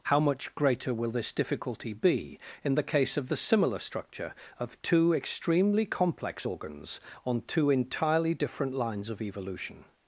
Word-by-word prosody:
How 145 - +5
much 145 -3 0
greater 130 -3 +2
will 115 0 -2
this 120 -2 -2
difficulty 110 - -3
be 105 - +1 0.2
in 135 - +2
the 150 - 0
case 140 -3 +2
of 135 -3 -2
the - - 0
similar 225 -3 +3
structure - - -7 0.3
of - - -7
two 170 -1 +5
extremely 195 +7 +2
complex 180 -4 -1
organs 75 -1 -7 0.3
on 120 -2 0
two 150 -3 +2
entirely 155 +5 +2
different 140 -3 -2
lines 115 -4 -3
of 110 - -7
evolution! 100 -3 -7
135 Hz, 155 wpm, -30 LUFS, 115-160 Hz, 0.3 s, How